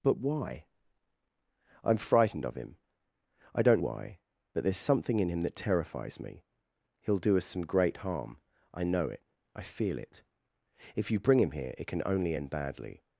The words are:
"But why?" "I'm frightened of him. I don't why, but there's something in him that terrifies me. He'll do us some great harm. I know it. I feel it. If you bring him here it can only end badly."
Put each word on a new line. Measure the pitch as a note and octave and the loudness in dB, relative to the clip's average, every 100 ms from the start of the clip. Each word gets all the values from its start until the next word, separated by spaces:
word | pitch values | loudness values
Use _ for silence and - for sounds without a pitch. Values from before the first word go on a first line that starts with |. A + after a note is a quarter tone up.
"But | C#3 - | 4 2
why?" | C3 D3+ G#2 B1+ _ _ _ _ _ _ _ _ _ _ _ _ | 0 -2 -6 -8 _ _ _ _ _ _ _ _ _ _ _ _
"I'm | G#2 A2 | 0 0
frightened | - A#2+ A2 D#2 | 4 4 4 0
of | B1+ | -6
him. | A#1+ A1 - _ _ _ _ _ _ - | -6 -12 -14 _ _ _ _ _ _ -8
I | - | 2
don't | A#2 G#2 | 4 4
why, | C#2 G#1+ G#1 - _ _ _ | 2 -6 -10 -16 _ _ _
but | - | -2
there's | E2+ F#2 | 2 2
something | - C3+ - A2 | 4 2 2 0
in | F2+ | 2
him | E2+ | 0
that | E2+ | -2
terrifies | - G#2+ F2+ D#2 - G#1+ - | -4 0 0 0 -8 -10 -10
me. | G1+ G1+ _ _ _ _ _ _ | -12 -14 _ _ _ _ _ _
He'll | - G2+ | -2 2
do | G#2+ F#2+ | 4 4
us | |
some | - F#2 | 2 -2
great | E2 F#2+ F2+ - | 0 2 2 0
harm. | F#2+ E2 A1 A#1 _ _ _ | -6 -6 -8 -14 _ _ _
I | - | -4
know | F2 F2+ C#2 | -2 0 -2
it. | G1+ _ _ _ | -6 _ _ _
I | - | -14
feel | G2 - G#2 C2+ | -14 -4 -4 -4
it. | - - _ _ _ _ _ _ - | -10 -20 _ _ _ _ _ _ -10
If | - G#2+ | -6 -2
you | G#2+ | 0
bring | - C3+ | 4 4
him | E2+ | 4
here | D2 C2 - | 0 -8 -8
it | - | -6
can | F2 | -4
only | - G2 F2 | 0 0 0
end | D#2 C#2+ | -2 -4
badly." | D2+ C#2+ B1 G#1+ G1+ _ | -4 -6 -8 -14 -14 _